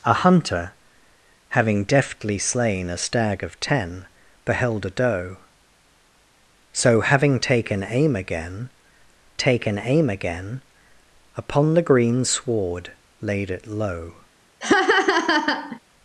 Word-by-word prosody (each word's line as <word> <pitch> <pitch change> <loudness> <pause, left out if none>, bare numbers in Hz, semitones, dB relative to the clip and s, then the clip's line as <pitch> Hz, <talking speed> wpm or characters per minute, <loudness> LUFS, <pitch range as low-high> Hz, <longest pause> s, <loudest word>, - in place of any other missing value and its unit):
A - - +4
Hunter, 165 - +2 0.8
having 110 -4 +1
deftly 105 -4 0
slain 100 -5 -1
A 85 - -7
Stag 105 -2 -1
of - - -10
ten, 90 +2 -3 0.4
beheld 115 -5 -1
a - - -5
Doe; 95 -4 -2 1.4
So, 115 -3 +4
having 140 -1 +3
taken 110 -6 0
aim 130 +8 +1
again 95 +5 -8 0.7
taken 110 -4 +1
aim 135 +7 +2
again, 95 +5 -7 0.7
Upon 150 +2 +1
the 175 - +5
green 125 -5 +3
sward 95 -8 -2 0.3
laid 100 -2 -4
it 90 - -8
low. 90 -6 -7
110 Hz, 100 wpm, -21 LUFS, 95-125 Hz, 1.4 s, the